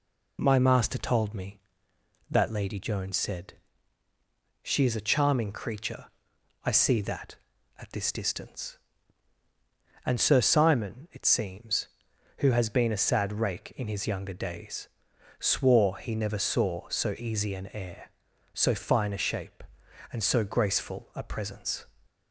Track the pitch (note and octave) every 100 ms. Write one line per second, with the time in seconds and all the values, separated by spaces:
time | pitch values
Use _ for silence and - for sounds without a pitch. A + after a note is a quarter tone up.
0 | _ _ _ - C#3+ C3 C3 B2+ - -
1 | - A#2+ G#2+ G#2 F#2+ - _ _ _ _
2 | _ _ _ C3 F2+ G#2+ G2 G2+ - G2+
3 | F#2+ - - F2+ F2+ - _ _ _ _
4 | _ _ _ _ _ _ - - C3 A2
5 | - - C#3+ C3 G#2 - - G#2 - -
6 | - _ _ _ _ _ - - - A#2
7 | G2+ F#2 - - _ _ _ - - G#2+
8 | - - G2 - - - - - _ _
9 | _ _ _ _ _ _ _ _ _ _
10 | - B2 - C3+ - D#3 D#3+ C3+ G2+ A2+
11 | D#3+ - - - G2+ F#2+ A2+ - - _
12 | _ _ _ - C#3 A#2+ A2 B2+ A#2 G#2
13 | - A#2 G2+ G#2 G#2+ F#2 - - A2 G2+
14 | - F#2+ G2 F#2 F#2 E2+ - - - _
15 | _ _ - _ - - C3 A#2+ G2+ F#2
16 | - A2 G#2+ G2+ - - G2+ F2 - -
17 | A2 G2 A#2+ G#2+ G#2 F#2+ F#2+ G#2+ F#2 F2
18 | - _ _ _ _ - - A2 - A#2+
19 | G#2 G2 - G2+ D#2+ _ - - _ -
20 | - A#2 - B2 G2+ - G#2 - - F#2+
21 | - - - - G2+ - - - - _
22 | _ _ _